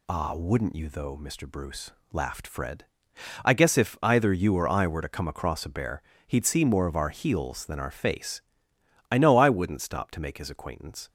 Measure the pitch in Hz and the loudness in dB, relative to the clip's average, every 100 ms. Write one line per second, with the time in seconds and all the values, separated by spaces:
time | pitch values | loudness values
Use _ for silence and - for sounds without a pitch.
0 | - 87 78 80 85 117 104 78 78 76 | -6 -4 -4 -4 0 0 0 -4 -8 -8
1 | 71 69 71 - 69 71 69 - - _ | -8 -10 -12 -12 -12 -10 -10 -12 -14 _
2 | _ 82 67 - - - 62 71 - _ | _ -6 -4 -8 -12 -8 -8 -8 -18 _
3 | _ - - - - 127 165 - 110 - | _ -18 -16 -2 0 6 6 6 0 0
4 | 107 120 107 92 104 92 82 98 90 80 | 2 4 4 2 2 2 2 2 0 -2
5 | 78 - 82 - 123 - - - 64 64 | -6 -4 -6 -2 -4 -4 -8 -8 -8 -10
6 | _ _ _ 123 - 170 147 101 90 78 | _ _ _ 0 2 2 4 4 2 0
7 | 76 - 160 95 64 - - 76 67 - | -2 -4 -2 -2 -2 -8 -10 -8 -8 -4
8 | 110 - - - _ _ _ _ _ _ | -4 -4 -8 -12 _ _ _ _ _ _
9 | _ 123 156 123 143 98 87 71 - - | _ 4 8 10 8 6 0 0 -6 -8
10 | - - 71 - 71 71 - - 69 - | -8 -8 -8 -8 -14 -12 -12 -12 -14 -16
11 | - | -16